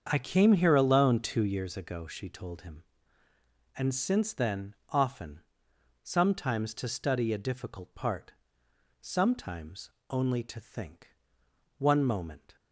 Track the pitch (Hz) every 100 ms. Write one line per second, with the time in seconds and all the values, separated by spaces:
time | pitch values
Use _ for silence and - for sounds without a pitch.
0 | - 139 - 185 208 190 175 143 131 135
1 | 139 117 - 117 104 98 92 - 87 85
2 | 82 - 92 - 90 85 82 78 _ _
3 | _ _ _ _ _ _ _ - 131 131
4 | - 196 214 - 117 98 98 - _ 147
5 | 131 - 80 76 _ _ _ _ _ _
6 | - 175 185 196 135 113 107 - 120 -
7 | 143 127 113 104 117 127 107 - 90 -
8 | 127 92 - _ _ _ _ _ _ _
9 | - - 208 247 - 85 78 90 - _
10 | _ 131 131 123 117 113 - - 85 85
11 | - _ _ _ _ _ _ _ 139 147
12 | 135 104 82 76 _ _ _